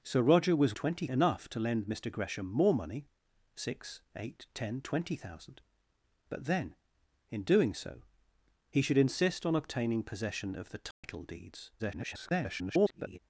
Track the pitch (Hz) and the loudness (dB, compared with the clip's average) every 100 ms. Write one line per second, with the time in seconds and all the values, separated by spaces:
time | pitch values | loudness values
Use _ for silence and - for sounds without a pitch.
0 | - 131 120 170 185 156 143 - 147 170 | 2 4 8 8 6 4 4 2 -4 -2
1 | 170 131 170 113 - 117 113 113 101 107 | -2 4 2 2 -6 -2 0 0 -2 -4
2 | 120 110 95 - 95 113 202 135 78 123 | -4 -4 -4 -4 -2 4 4 4 -2 -8
3 | 143 _ _ _ _ - - - - - | -10 _ _ _ _ -8 -8 -8 -12 -16
4 | _ - 113 - - - 110 127 - 151 | _ -10 -10 -12 -16 -8 -4 -4 -2 -2
5 | 170 156 95 80 - - _ _ _ _ | -2 -6 -8 -14 -16 -20 _ _ _ _
6 | _ _ _ - 135 180 95 - _ _ | _ _ _ -8 -2 -2 -2 -12 _ _
7 | _ _ _ 107 95 202 127 - - 60 | _ _ _ -8 4 4 4 0 -10 -14
8 | - _ _ _ _ _ _ 143 135 139 | -20 _ _ _ _ _ _ 0 4 4
9 | 135 - 180 175 170 160 - 131 117 113 | 4 4 0 0 0 -2 -2 -2 0 0
10 | 104 104 107 - 98 92 90 - - - | -2 -4 -4 -4 -6 -6 -8 -12 -14 -16
11 | - 80 - 85 92 - - _ 107 - | -12 -12 -10 -12 -14 -16 -20 _ -6 -4
12 | - - - 180 110 - 92 175 202 - | -8 -10 -4 -2 -2 -4 0 2 2 0
13 | - - | -10 -10